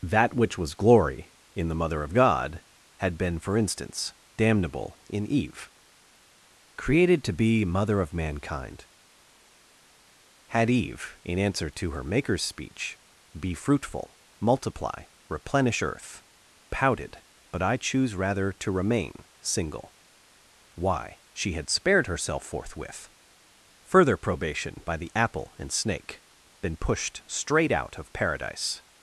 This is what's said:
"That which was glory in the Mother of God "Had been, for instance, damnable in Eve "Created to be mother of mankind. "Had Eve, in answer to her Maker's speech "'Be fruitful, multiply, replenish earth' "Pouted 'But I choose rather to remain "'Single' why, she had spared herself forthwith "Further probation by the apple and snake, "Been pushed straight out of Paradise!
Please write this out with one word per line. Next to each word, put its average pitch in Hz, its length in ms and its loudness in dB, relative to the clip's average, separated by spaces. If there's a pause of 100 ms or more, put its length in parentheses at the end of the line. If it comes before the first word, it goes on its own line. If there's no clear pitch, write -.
"That 107 320 2
which 113 240 2
was 80 160 -4
glory 101 580 6 (220)
in 82 140 -2
the 82 80 0
Mother 80 260 0
of 73 120 -6
God 82 500 2 (340)
"Had 90 220 -2
been, 87 180 0
for 98 180 -2
instance, - 600 -2 (200)
damnable 90 640 2 (120)
in 104 180 -4
Eve - 420 -2 (1040)
"Created 170 500 4
to 101 80 0
be 110 320 4
mother 98 360 2
of 85 100 -2
mankind. 73 760 -6 (1600)
"Had 117 240 2
Eve, - 520 -2
in 87 140 -2
answer 95 320 0
to 85 220 -4
her 71 120 -6
Maker's 95 380 0
speech - 560 -10 (420)
"'Be 90 140 -4
fruitful, - 640 -2 (220)
multiply, - 640 0 (260)
replenish 120 540 0
earth' - 400 -8 (480)
"Pouted - 480 -2 (320)
'But 87 100 -2
I 98 140 2
choose 131 400 0
rather 95 380 0
to - 180 -4
remain 95 400 0 (300)
"'Single' - 520 -4 (840)
why, 82 440 -2 (140)
she 98 200 -4
had 78 160 -6
spared 185 380 2
herself 80 380 -4
forthwith - 640 -10 (720)
"Further 160 340 6
probation - 680 -4
by 85 100 -2
the 82 180 -8
apple 107 460 0
and 69 140 -8
snake, - 480 -4 (400)
"Been 82 160 -4
pushed - 500 -4
straight 156 460 0
out 69 260 -2
of - 140 -14
Paradise! 65 680 -4 (200)